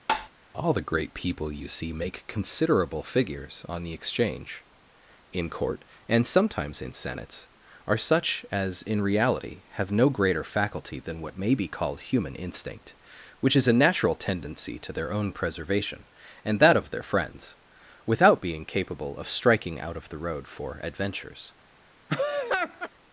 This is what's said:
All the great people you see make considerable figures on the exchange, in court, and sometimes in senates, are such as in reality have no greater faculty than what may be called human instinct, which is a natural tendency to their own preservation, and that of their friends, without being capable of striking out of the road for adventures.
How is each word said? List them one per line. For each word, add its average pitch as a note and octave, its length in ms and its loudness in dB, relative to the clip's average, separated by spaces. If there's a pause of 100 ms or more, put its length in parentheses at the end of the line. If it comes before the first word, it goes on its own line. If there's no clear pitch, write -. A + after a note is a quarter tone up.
(560)
All E3+ 160 0
the A2 80 2
great D#2+ 320 -2
people D#2+ 400 -2
you D2 160 -8
see E2 240 -4
make E2+ 360 -6
considerable F#2+ 760 2
figures D2 640 -2
on F2 160 -6
the E2+ 80 -6
exchange, - 720 -4 (680)
in E2+ 200 -4
court, - 340 -4 (240)
and A#2 180 4
sometimes F2+ 540 2
in C2 140 -8
senates, - 560 -8 (360)
are G#2+ 120 2
such - 520 0
as F#2+ 320 -2
in G#2 200 0
reality G2+ 680 2
have G2 200 -2
no A#2 160 6
greater F#2+ 360 2
faculty - 540 -2
than D#2+ 220 -8
what D#2 160 -8
may G2+ 180 2
be G#2 140 0
called C#2+ 320 -4
human E2 360 -2
instinct, - 600 -6 (460)
which C3 140 4
is B2 120 6
a A#2 60 6
natural A#2+ 420 4
tendency E2 640 -4
to - 160 -10
their D#2+ 180 -4
own G2+ 220 -2
preservation, E2+ 720 -2 (340)
and G#2+ 160 0
that D3+ 200 8
of - 120 -2
their - 140 -6
friends, - 540 -2 (480)
without E3 340 8
being D#2+ 240 -4
capable D2 540 -4
of - 100 -8
striking G#2+ 540 2
out D#2+ 160 -8
of - 100 -12
the D#2+ 100 -10
road D2+ 300 -6
for C2+ 340 -10
adventures. - 680 -6 (1600)